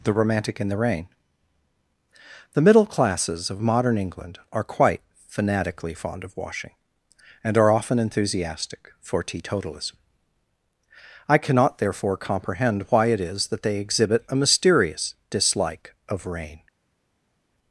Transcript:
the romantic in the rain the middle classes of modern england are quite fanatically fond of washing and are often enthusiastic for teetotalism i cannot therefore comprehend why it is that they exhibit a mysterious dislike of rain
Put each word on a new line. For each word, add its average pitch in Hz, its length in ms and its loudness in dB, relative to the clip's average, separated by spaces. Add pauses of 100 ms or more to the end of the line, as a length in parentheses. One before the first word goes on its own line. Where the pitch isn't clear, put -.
the 107 100 0
romantic 110 460 0
in 101 100 -4
the 98 80 -2
rain 101 320 -2 (1400)
the 139 80 2
middle 208 260 8
classes 90 640 -2
of 98 100 -8
modern 117 380 2
england 90 400 -8 (120)
are 107 120 -2
quite - 380 2 (260)
fanatically 95 680 -2
fond 85 300 -10
of 95 120 -14
washing 82 360 -10 (720)
and 107 120 -2
are 110 140 8
often 110 300 2
enthusiastic 101 1000 -4
for - 220 -4
teetotalism 87 760 -8 (1300)
i 151 80 6
cannot 131 400 2
therefore 98 400 -2
comprehend 101 720 -2
why 113 180 4
it 113 140 0
is 92 280 -6
that 107 120 -6
they 104 160 -2
exhibit 104 500 0
a - 80 -4
mysterious 135 800 2 (160)
dislike 90 640 -2 (160)
of 98 160 -6
rain 80 360 -10 (1080)